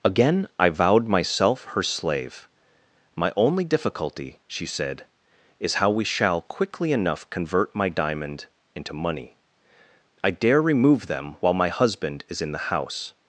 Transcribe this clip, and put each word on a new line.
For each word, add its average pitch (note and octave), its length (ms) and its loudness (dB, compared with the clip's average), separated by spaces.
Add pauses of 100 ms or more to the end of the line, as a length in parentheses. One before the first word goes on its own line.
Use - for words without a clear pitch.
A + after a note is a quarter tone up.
Again B2+ 440 2 (100)
I F2+ 120 4
vowed F#2+ 380 4
myself G2+ 580 0 (100)
her G2 80 0
slave. C#2+ 640 -6 (680)
"My E2+ 220 0
only D#3+ 260 2
difficulty," D#2+ 840 -4
she - 180 -8
said, C#2 400 -6 (540)
"is - 160 -4
how G2+ 160 2
we G#2+ 120 0
shall F#2 380 0
quickly - 540 -4
enough F2 340 0
convert F2+ 480 -2
my F#2+ 140 0
diamond D2+ 560 -4 (280)
into D2+ 200 -12
money; D2+ 400 -6 (920)
I G2 60 2
dare A#2 320 2
remove C#3+ 440 4
them C#2+ 340 -6
while F2+ 120 4
my F2+ 160 2
husband E2 600 -2
is E2+ 100 -8
in D#2 120 -4
the D2+ 60 -6
house." - 540 -6 (160)